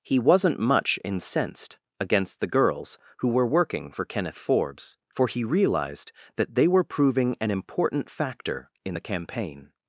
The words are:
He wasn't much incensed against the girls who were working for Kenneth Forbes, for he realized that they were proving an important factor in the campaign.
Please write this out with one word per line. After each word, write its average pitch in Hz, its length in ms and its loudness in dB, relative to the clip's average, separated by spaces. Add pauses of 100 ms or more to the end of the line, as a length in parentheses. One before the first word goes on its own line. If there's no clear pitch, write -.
He 131 180 0
wasn't 165 400 4
much 117 440 2
incensed - 720 -4 (220)
against 95 400 0
the 104 80 -2
girls 85 500 0 (220)
who 127 100 0
were 123 160 2
working 113 460 -2
for 92 160 -6
Kenneth 90 320 -4
Forbes, 80 580 -2 (180)
for 127 140 2
he 120 160 -4
realized 104 680 -2 (260)
that 110 180 -2
they 165 120 4
were 180 160 4
proving 127 580 0
an 107 100 0
important - 580 -2
factor - 600 -6 (160)
in 90 120 -4
the 85 80 -6
campaign. 85 680 -8 (180)